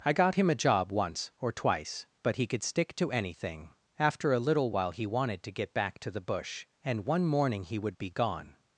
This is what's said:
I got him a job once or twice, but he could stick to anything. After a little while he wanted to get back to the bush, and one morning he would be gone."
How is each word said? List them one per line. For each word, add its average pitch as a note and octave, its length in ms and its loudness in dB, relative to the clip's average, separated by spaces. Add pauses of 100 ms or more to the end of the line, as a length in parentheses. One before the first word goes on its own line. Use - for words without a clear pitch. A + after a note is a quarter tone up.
I D3+ 100 2
got F#3 220 4
him F#3+ 160 4
a D3+ 60 4
job G2+ 360 4
once F#2+ 400 -2 (100)
or A#2+ 100 -2
twice, - 560 -2 (160)
but A2+ 140 0
he B2 100 0
could A2+ 160 -4
stick - 320 -2
to F3 160 0
anything. F2 600 -4 (280)
After D3+ 320 2
a B2 80 4
little C3+ 320 2
while F#2 200 0
he A2 140 -4
wanted A2 380 -2
to G#2 80 -10
get G2 220 -6
back G2+ 260 -2
to - 120 -8
the F#2+ 100 -6
bush, - 460 -6 (180)
and A2+ 200 -2
one E3+ 200 2
morning C#3 400 2
he G#2 140 -4
would G2+ 200 -4
be G2 100 -6
gone." F2 460 -2 (220)